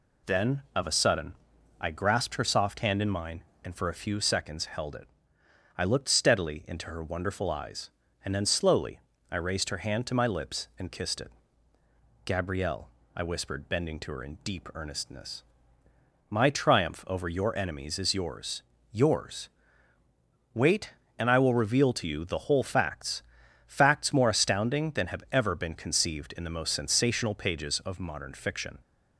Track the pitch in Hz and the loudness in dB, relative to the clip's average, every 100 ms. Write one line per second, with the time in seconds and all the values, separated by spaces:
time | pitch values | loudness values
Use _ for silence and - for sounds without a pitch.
0 | _ _ - 92 113 139 - 98 90 - | _ _ -2 0 2 -2 -4 -4 -2 2
1 | 104 82 78 - _ _ _ _ 87 78 | 2 2 -4 -16 _ _ _ _ -8 0
2 | 98 117 - - 117 113 101 - 110 101 | 2 2 0 -2 2 2 2 0 0 2
3 | 104 92 82 85 - _ 92 87 87 85 | 2 0 -4 -10 -14 _ -12 -4 -4 -2
4 | - 101 - 95 - 78 - - 76 69 | -4 -2 0 0 -4 -8 -8 -6 -8 -10
5 | - _ _ _ _ _ _ - 92 135 | -16 _ _ _ _ _ _ -2 2 2
6 | - - 147 117 80 76 - 87 - 82 | 2 4 6 4 2 -6 -8 -10 -8 -8
7 | 80 85 95 - 92 76 55 50 - _ | -6 -4 -4 -2 -2 -2 -6 -12 -14 _
8 | _ _ 98 98 104 - 190 131 64 - | _ _ -4 0 2 2 4 4 0 -10
9 | _ _ _ 87 87 95 - 92 104 107 | _ _ _ -4 -2 -2 -2 -4 -2 -2
10 | 120 127 120 87 69 - - - 90 - | 0 0 0 -2 -4 -8 -10 -10 -10 -6
11 | 85 - - - _ _ _ _ _ _ | -6 -6 -10 -16 _ _ _ _ _ _
12 | _ _ - 92 92 95 90 60 - _ | _ _ -2 -2 0 -2 -2 -4 -10 _
13 | _ - 85 85 - 69 69 87 85 78 | _ -6 -4 -4 -4 -8 -2 -2 -2 -6
14 | - 69 65 76 - 90 - 80 76 71 | -8 -8 -10 -10 -8 -8 -8 -10 -8 -8
15 | - 64 - - _ _ _ _ _ _ | -10 -12 -14 -16 _ _ _ _ _ _
16 | _ _ _ 107 139 139 - 117 80 - | _ _ _ 2 2 4 6 6 4 -4
17 | - 92 90 85 104 - 92 73 71 82 | -6 -4 -2 0 0 0 -4 -6 -8 -4
18 | 92 95 85 52 - - _ _ _ 101 | -2 -2 -4 -6 -10 -10 _ _ _ 2
19 | 151 82 - - - _ _ _ _ _ | 4 4 -2 -14 -16 _ _ _ _ _
20 | _ _ _ _ _ 110 143 208 - - | _ _ _ _ _ 2 4 4 -2 -18
21 | _ - 117 127 131 120 107 127 135 - | _ -2 4 6 6 4 4 4 4 2
22 | 85 73 87 82 - 143 - 127 82 - | -4 -4 -2 -4 2 2 4 2 0 -4
23 | - - - _ - _ _ - 139 147 | -8 -8 -12 _ -20 _ _ 4 6 6
24 | - 143 120 104 - 98 117 143 156 139 | 2 4 4 4 2 2 2 0 -2 -2
25 | 90 92 - 135 104 85 85 82 90 76 | -4 -6 0 2 2 0 -4 -6 -2 0
26 | 85 76 71 - 85 82 80 - 73 - | 0 -2 -8 -8 -6 -4 -2 -4 0 2
27 | 120 - 110 101 101 78 73 - - 92 | 2 2 -2 0 -2 -2 -4 -4 -4 -8
28 | 87 73 67 - 101 - - - _ _ | -8 -8 -12 -6 -6 -6 -10 -12 _ _
29 | _ | _